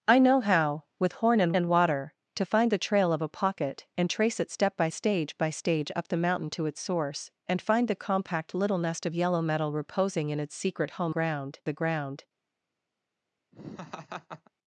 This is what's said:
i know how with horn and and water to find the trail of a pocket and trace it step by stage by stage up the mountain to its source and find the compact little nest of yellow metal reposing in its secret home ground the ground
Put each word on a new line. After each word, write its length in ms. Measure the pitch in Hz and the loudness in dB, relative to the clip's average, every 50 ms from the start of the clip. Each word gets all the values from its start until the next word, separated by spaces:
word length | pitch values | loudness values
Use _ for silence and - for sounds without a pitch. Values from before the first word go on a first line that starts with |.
| _ | _
i 100 | - 240 | 6 6
know 240 | 262 262 254 262 269 | 8 8 6 6 4
how 440 | 214 208 190 165 156 147 147 156 _ _ _ | 4 4 4 4 4 2 0 -4 _ _ _
with 160 | _ 185 175 - | _ -2 -2 0
horn 260 | - - 226 233 220 | 0 2 4 4 4
and 160 | 185 170 165 | 4 4 2
and 160 | 185 175 | 2 2
water 460 | 170 175 170 175 170 147 139 135 151 _ _ _ _ _ | 4 4 4 4 4 2 -2 -4 -8 _ _ _ _ _
to 100 | - 190 | -6 -2
find 260 | - - 214 233 233 | 0 2 2 2 2
the 60 | 208 | 0
trail 340 | 180 - - 208 202 190 170 | -2 0 0 2 2 4 2
of 100 | 165 151 | 2 0
a 60 | 156 | -2
pocket 600 | 151 - - 196 190 190 - 151 135 - - - _ _ | -6 -4 -2 -2 -2 0 -2 -4 -4 -4 -8 -18 _ _
and 100 | - 180 | -2 -2
trace 320 | 170 - - 214 233 - - | 0 0 0 0 0 0 -2
it 120 | 165 - | -4 -6
step 260 | - - 202 196 _ | 0 0 0 0 _
by 120 | - 170 165 | 0 -2 -2
stage 460 | - - - 214 208 175 156 147 - | -2 -2 -2 0 0 0 -2 -4 -4
by 140 | - 165 156 | -4 -4 -2
stage 420 | 151 - - 190 165 156 143 - - | -2 -4 -2 0 0 0 0 -2 -4
up 140 | 170 - _ | -6 -4 _
the 80 | - | -2
mountain 340 | 170 170 175 180 - 156 151 | 0 0 0 0 -2 -4 -6
to 140 | - - 160 | -4 -4 -4
its 140 | 156 147 - | -4 -4 -6
source 500 | - - 180 170 151 143 143 - - - _ _ _ | -6 -4 -2 -2 -2 -4 -6 -10 -14 -14 _ _ _
and 140 | - 180 180 | -2 -2 -2
find 280 | - - 214 233 247 220 | 2 2 2 2 2 0
the 80 | 202 | -2
compact 580 | _ - - 190 190 190 - 185 160 160 - - | _ -2 -2 0 -2 0 -2 -4 -4 -4 -4 -2
little 240 | 180 196 208 202 175 | -2 0 0 0 0
nest 260 | 165 165 165 - - | 0 -2 -4 -4 -6
of 100 | 170 160 | -4 -2
yellow 280 | 170 175 180 180 165 | 0 0 0 0 0
metal 320 | 165 160 156 156 160 151 147 | 0 0 0 0 -2 -2 -2
reposing 560 | 151 147 - - 196 190 196 - 175 151 147 | -4 -6 -4 -2 0 0 0 0 -2 -2 -2
in 100 | 147 147 | -2 -4
its 160 | 147 143 - | -4 -6 -8
secret 360 | - - 190 - - 156 151 | -4 -4 -4 -2 -2 -4 -4
home 220 | - - 175 165 | -2 -4 -4 -2
ground 500 | 156 165 165 165 156 143 139 139 143 - _ | 0 -2 -2 -2 -2 -4 -6 -8 -12 -8 _
the 100 | 160 147 | -8 -4
ground 500 | - 165 165 165 156 143 135 139 143 _ _ _ _ _ _ _ _ _ _ _ _ _ _ _ _ _ _ _ _ _ _ _ _ _ _ _ - - - - - 170 160 - 165 156 _ - 170 _ _ 160 - _ _ _ _ _ _ _ | -2 -2 -2 0 -2 -4 -6 -8 -12 _ _ _ _ _ _ _ _ _ _ _ _ _ _ _ _ _ _ _ _ _ _ _ _ _ _ _ -16 -14 -14 -12 -12 -14 -14 -14 -16 -14 _ -14 -14 _ _ -18 -18 _ _ _ _ _ _ _